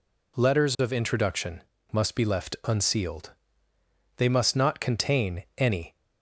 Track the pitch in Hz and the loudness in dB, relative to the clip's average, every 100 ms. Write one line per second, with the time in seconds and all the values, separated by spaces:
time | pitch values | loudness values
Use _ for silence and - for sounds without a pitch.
0 | _ _ _ - 123 139 147 123 123 123 | _ _ _ 0 2 4 2 0 0 0
1 | 117 113 101 - 90 82 _ _ _ 107 | -2 0 0 -2 -8 -10 _ _ _ -2
2 | 107 - 107 95 - - - 107 - 110 | 0 0 0 0 -4 -8 -2 0 0 -2
3 | 87 78 - _ _ _ _ _ _ _ | -4 -8 -16 _ _ _ _ _ _ _
4 | _ - 123 127 117 131 139 - - 117 | _ 0 2 4 2 2 0 0 -2 -2
5 | - 139 98 90 - - 127 95 80 _ | 0 0 0 -4 -10 -2 0 0 -6 _
6 | _ _ | _ _